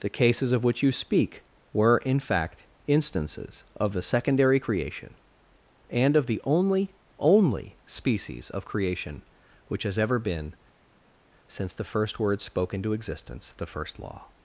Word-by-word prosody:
The 100 - -2
cases 120 +3 +3
of 125 -2 +2
which 120 -1 +2
you 135 - +6
speak 130 - 0 0.3
were, 115 +2 +6
in 135 +1 +1
fact, - - -2 0.2
instances 145 - 0
of 105 -2 -1
the 90 - -2
secondary 130 +6 +4
creation, 135 - -4 0.7
and 135 +5 +3
of 150 -3 +5
the 115 -3 -2
only 190 +5 +2 0.3
only 165 - +4
species - - -3
of - - -6
creation 90 -7 -4 0.4
which - - -4
has 100 +1 -2
ever 120 +3 +2
been, 80 -8 -5 0.9
since 95 -3 -6
the - - -6
first 110 +1 -2
word 100 -2 +1
spoke 95 -1 -3
into 110 +3 -2
existence 110 0 -7
the - - -7
first - - -8
law. - - -14
120 Hz, 150 wpm, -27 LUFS, 100-135 Hz, 0.9 s, you